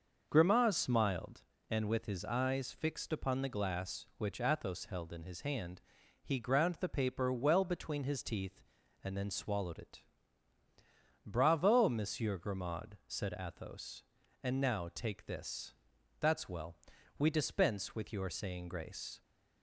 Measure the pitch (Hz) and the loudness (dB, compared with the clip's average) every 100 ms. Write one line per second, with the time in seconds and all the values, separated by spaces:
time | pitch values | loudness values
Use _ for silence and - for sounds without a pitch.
0 | _ _ _ 151 170 226 240 175 - 120 | _ _ _ 6 8 6 4 2 2 4
1 | 104 92 - 110 _ _ _ 110 107 113 | 4 2 -6 -14 _ _ _ 0 2 0
2 | - 92 - 120 131 135 131 - 156 - | 0 -4 -2 0 0 0 -4 -4 -4 -4
3 | - 151 135 131 135 107 98 90 92 - | -6 -2 0 0 0 0 0 0 -4 -8
4 | - _ 104 - 120 151 101 90 - 92 | -12 _ -4 0 0 0 -2 -4 -4 -6
5 | 82 85 82 87 143 135 87 87 _ - | -4 -8 -8 -6 -4 -4 -4 -8 _ -20
6 | - _ - 135 120 135 175 170 175 - | -20 _ -4 -4 2 2 2 0 -2 0
7 | 127 - 127 127 139 180 180 175 - 147 | 0 0 0 2 4 4 2 -2 -2 -4
8 | 135 143 - 107 95 - - _ _ _ | -2 -4 -2 -2 -2 -8 -20 _ _ _
9 | 98 98 101 - - 101 90 82 - - | -4 -2 -2 -4 -2 -2 -2 -6 -12 -18
10 | _ _ _ _ _ _ _ - _ _ | _ _ _ _ _ _ _ -20 _ _
11 | _ _ - 104 143 160 185 247 190 117 | _ _ -4 4 6 6 6 6 6 4
12 | 104 - 110 95 104 95 90 85 85 98 | -2 0 0 0 -2 -2 -2 -4 -6 -16
13 | _ - 101 90 90 - - - - - | _ -4 -4 -2 -6 -8 -12 -10 -12 -14
14 | _ _ _ _ 127 131 135 104 87 - | _ _ _ _ -2 0 0 0 -4 -4
15 | 113 101 - 85 - - - _ _ _ | -6 -6 -6 -6 -6 -10 -10 _ _ _
16 | _ _ 156 160 - 87 80 - - - | _ _ 0 0 -4 -6 -6 -12 -20 -20
17 | - _ 151 151 - - 160 104 - 117 | -20 _ 2 2 -2 2 2 2 -6 -6
18 | 104 101 95 - 98 90 87 85 80 - | -4 -2 -4 -4 -4 -4 -4 -6 -6 -10
19 | - - _ _ _ _ | -12 -12 _ _ _ _